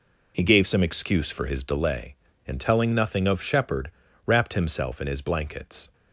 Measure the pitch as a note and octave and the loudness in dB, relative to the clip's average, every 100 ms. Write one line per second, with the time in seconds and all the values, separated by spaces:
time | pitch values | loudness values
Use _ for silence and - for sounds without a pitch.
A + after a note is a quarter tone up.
0 | _ _ _ - F2+ G#2 F#2+ G#2 E2+ - | _ _ _ -2 6 6 6 2 2 0
1 | - F2 C#2+ - C2 C2+ B1+ C#2+ D#2+ B1+ | 0 0 0 -4 -4 -4 -2 0 0 -2
2 | A1+ - _ _ - C2+ - A2+ A#2 A#2 | -8 -20 _ _ -8 -4 2 2 2 0
3 | A2 G2 F#2+ F#2 - C#3+ - C2+ C2+ _ | 0 0 0 0 0 0 0 -4 -6 _
4 | _ _ - A#2 A#2 G#2 D#2+ - C2 - | _ _ 2 2 2 0 0 -2 -4 -4
5 | C#2 C#2 C#2+ E2+ D2+ - - - - _ | -6 -4 -2 -4 -4 -10 -10 -10 -10 _
6 | _ | _